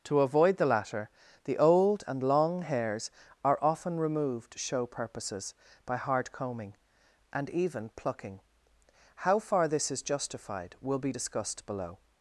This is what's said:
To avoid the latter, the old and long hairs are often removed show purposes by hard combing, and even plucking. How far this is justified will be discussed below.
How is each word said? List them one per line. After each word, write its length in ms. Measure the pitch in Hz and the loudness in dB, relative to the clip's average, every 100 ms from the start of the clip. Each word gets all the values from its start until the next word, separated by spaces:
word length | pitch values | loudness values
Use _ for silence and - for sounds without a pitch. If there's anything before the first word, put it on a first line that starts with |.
To 160 | - 147 | 2 4
avoid 360 | 135 147 175 190 | 4 6 4 4
the 80 | |
latter, 460 | 151 113 98 110 107 _ - _ | 4 2 0 -8 -8 _ -20 _
the 160 | - 135 | -4 4
old 440 | 151 175 196 208 - | 6 8 6 0 -4
and 160 | 135 | -2
long 380 | 131 143 160 180 | 2 4 4 0
hairs 500 | 151 131 113 107 - _ - _ | -2 -2 0 -4 -8 _ -20 _
are 160 | 139 143 | 0 2
often 380 | 147 160 180 165 | 2 0 -4 -2
removed 580 | 156 151 143 120 - - | -2 0 -2 -4 -10 -10
show 280 | - 131 | -4 -4
purposes 680 | 120 - 117 117 - 101 - - _ _ | -4 -6 -8 -8 -8 -8 -10 -16 _ _
by 120 | - 123 | -6 -6
hard 340 | 139 131 123 | 0 -2 -2
combing, 460 | - 127 117 101 - _ _ _ _ _ | -8 -8 -8 -12 -16 _ _ _ _ _
and 160 | 139 143 | -8 -4
even 400 | 175 180 127 110 | -2 -2 -4 -10
plucking. 460 | - 135 123 104 95 _ _ _ _ _ _ _ - 180 | -6 -6 -6 -12 -14 _ _ _ _ _ _ _ -4 2
How 120 | 208 | 2
far 280 | - 190 160 | 2 2 2
this 240 | 151 - | 0 -2
is 100 | 135 | -4
justified 760 | - 143 - - - 98 90 - | -4 -4 -4 -10 -8 -8 -8 -10
will 180 | 131 135 | -4 -2
be 140 | 139 | -2
discussed 540 | 117 - 120 104 - | -4 -4 -4 -6 -10
below. 340 | - 101 87 87 _ _ | -8 -6 -6 -10 _ _